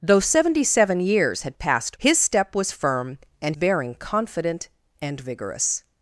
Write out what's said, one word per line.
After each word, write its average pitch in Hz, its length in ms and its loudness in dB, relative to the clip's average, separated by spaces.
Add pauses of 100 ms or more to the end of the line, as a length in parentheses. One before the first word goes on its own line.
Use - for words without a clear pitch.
Though 196 160 6
seventy 320 440 2
seven 196 360 2
years 180 440 0
had 135 160 -10
passed - 400 0
his 311 200 2
step - 360 0
was 196 160 -2
firm 131 480 -4 (220)
and 151 140 -4
bearing 147 420 -2
confident 170 720 -6 (320)
and 143 180 -6
vigorous. 120 640 -6 (180)